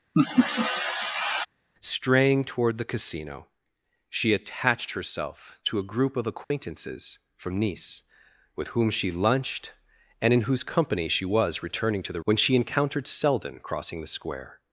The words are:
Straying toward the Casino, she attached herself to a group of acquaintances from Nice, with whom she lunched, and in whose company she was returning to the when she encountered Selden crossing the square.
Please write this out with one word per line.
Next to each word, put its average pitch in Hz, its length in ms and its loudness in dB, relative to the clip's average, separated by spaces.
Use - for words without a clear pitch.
Straying 135 640 4
toward 117 340 0
the 117 60 -4
Casino, 76 640 -4
she - 240 2
attached - 600 0
herself - 720 -6
to 107 140 -2
a 98 40 -2
group 120 340 0
of 113 100 -2
acquaintances - 920 -6
from 92 240 -4
Nice, 101 440 -2
with 78 140 -6
whom 117 200 2
she 98 220 -2
lunched, 110 640 -2
and 120 120 6
in 120 100 4
whose 127 200 2
company 98 440 0
she - 180 -2
was 95 380 0
returning 104 400 -2
to - 100 -8
the 85 120 -4
when 107 100 4
she 127 200 4
encountered 139 520 0
Selden 104 520 0
crossing 80 420 -6
the 78 40 -8
square. 69 540 -8